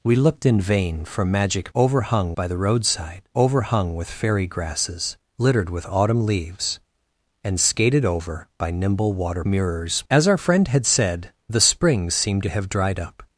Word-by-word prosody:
We 115 +1 +3
looked 145 +2 +2
in 115 -5 +4
vain 90 -5 -1
for 100 +4 -4
magic 95 -1 -1
overhung 120 -8 +1
by 85 +2 -4
the 90 0 -5
roadside, 95 -4 0
overhung 115 -8 +1
with 85 +2 -8
fairy 105 -4 -2
grasses, 85 -1 -4 0.2
littered 120 -7 +1
with 85 -1 -7
Autumn 105 +5 +1
leaves, 95 -4 -3 0.6
and 95 -3 -3
skated 125 +10 +4
over 85 -3 -4
by 85 -1 -4
nimble 100 +4 -1
water 90 -2 -4
mirrors. 85 -4 -2
As 150 +6 +5
our 200 -2 +5
friend 180 +3 +2
had 140 -5 +1
said, 95 -6 +2 0.2
the 115 0 0
springs 105 - +4
seemed 100 -2 0
to 105 - -2
have 100 -2 -5
dried 95 -2 -1
up. 85 - -10
100 Hz, 165 wpm, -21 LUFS, 85-115 Hz, 0.6 s, As